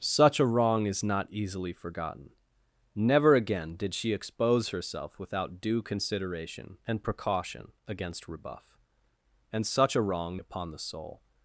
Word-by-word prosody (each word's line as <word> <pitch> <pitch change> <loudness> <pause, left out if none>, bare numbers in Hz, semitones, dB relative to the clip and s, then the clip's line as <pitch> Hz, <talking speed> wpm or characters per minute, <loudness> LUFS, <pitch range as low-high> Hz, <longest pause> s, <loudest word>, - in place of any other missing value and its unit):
Such 150 0 +7
a 140 - +6
wrong 115 -2 +3
is 100 0 -1
not 100 -2 0
easily 95 -3 -5
forgotten. - - -9 0.6
Never 145 +7 +7
again 95 -9 -1
did 95 +1 -5
she 110 +4 0
expose 115 +2 +1
herself 90 0 -6
without 90 +1 -6
due 110 +1 0
consideration 95 -3 -5
and 110 -3 -3
precaution - - -4 0.2
against 85 -3 -7
rebuff. - - -13 0.7
And 110 -1 -1
such 135 +4 +4
a - - +5
wrong 90 -2 -3
upon 90 -3 -9
the 75 - -15
soul. - - -8
105 Hz, 140 wpm, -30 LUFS, 90-115 Hz, 0.7 s, Such